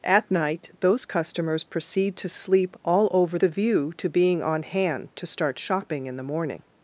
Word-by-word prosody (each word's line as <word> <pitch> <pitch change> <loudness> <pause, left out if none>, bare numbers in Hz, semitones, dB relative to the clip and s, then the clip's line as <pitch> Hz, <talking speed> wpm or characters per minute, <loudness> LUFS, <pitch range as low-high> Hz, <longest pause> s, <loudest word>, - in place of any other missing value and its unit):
At 205 +2 +4
night 165 -2 -1
those 195 +7 +3
customers 165 -2 -2
proceed 185 +4 -1
to - - -4
sleep 185 +1 +1
all 185 +5 +4
over 180 -2 +3
a - - +7
view 185 -4 0
to 180 - -2
being 180 0 +3
on 155 0 -1
hand 185 -5 -2
to - - -9
start 155 -6 -2
shopping 160 -8 -3
in 130 0 -8
the 130 - -8
morning. 150 +1 -4
175 Hz, 185 wpm, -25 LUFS, 160-190 Hz, -, a